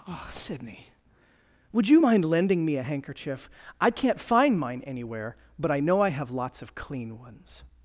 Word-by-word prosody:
Oh, - - -12
Sydney, - - -9 0.9
would 235 +2 +2
you 310 +3 +9
mind 230 - +6
lending 170 +2 +2
me 155 -2 0
a 130 - -4
handkerchief? 140 0 -8 0.3
I 235 - +5
can't 240 -1 -1
find 240 - +4
mine 125 -3 -6
anywhere, 115 -4 -9 0.2
but 165 -3 -1
I 140 - 0
know 180 +7 +3
I 200 - +4
have 140 -5 -6
lots 125 0 -6
of - - -17
clean 115 -6 -10
ones." 110 - -19
145 Hz, 175 wpm, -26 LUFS, 125-195 Hz, 0.9 s, you